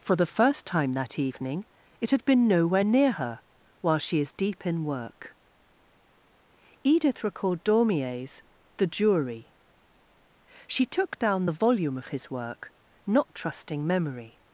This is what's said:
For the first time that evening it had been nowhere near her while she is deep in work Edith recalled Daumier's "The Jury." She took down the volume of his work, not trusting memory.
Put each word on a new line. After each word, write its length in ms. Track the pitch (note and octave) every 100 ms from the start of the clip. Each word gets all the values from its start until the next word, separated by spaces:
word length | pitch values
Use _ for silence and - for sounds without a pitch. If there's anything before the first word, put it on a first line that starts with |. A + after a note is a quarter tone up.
For 140 | -
the 100 | E3+
first 400 | E3+ - B3 C#4+
time 280 | - F3 C#3
that 260 | C3 B2+ -
evening 440 | C3+ - C3 D#3 G#3+ _ _ _
it 80 | A#3
had 160 | C#4
been 220 | - B3+ A#3
nowhere 360 | F3 E3+ F#3+
near 300 | G#3 B3 C#4
her 320 | F3 A#2+ A2+ _ _ _ _
while 160 | F3 D#3
she 240 | - D#3+
is 100 | C#3+
deep 360 | - G3 F#3+ F#3
in 180 | E3+
work 500 | D3+ C3+ A2+ _ - _ _ _ _ _ _ _ _ _ _ _ _ _ _ _
Edith 400 | C4+ D#4+ D4+ -
recalled 400 | G#3 - F#3+ F3
Daumier's 800 | - A3 A3+ E3+ B2+ B2 C3 - _ _ _ -
"The 80 | F3+
Jury." 680 | - G#3 F#3 C3 A2+ - _ _ _ _ _ _ _ _ _ _ - -
She 180 | -
took 320 | B3+ - G4 -
down 280 | A3 F#3+
the 80 | F3+
volume 440 | D#3 A3+ A#3 D3+ C3
of 120 | -
his 200 | C3+ -
work, 460 | B2+ A#2 - - _ _ _ -
not 280 | A#3 -
trusting 520 | - D#3+ - - D3 D3+
memory. 540 | F3+ D#3 B2+ A2+ _ _